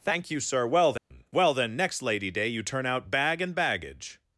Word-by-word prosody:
"Thank 170 0 -1
you, 150 - -2
sir! 130 -2 0
well, 170 +9 +4
then" 60 -1 -13
"Well, - - +5
then, 120 -4 -1
next 190 -2 -1
Lady 105 -6 -2
day 105 +4 -1
you 115 -1 -4
turn 130 +1 -3
out 125 0 -2
bag 155 +5 +2
and 180 -1 -2
baggage. 175 0 -3
130 Hz, 220 wpm, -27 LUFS, 115-165 Hz, -, Well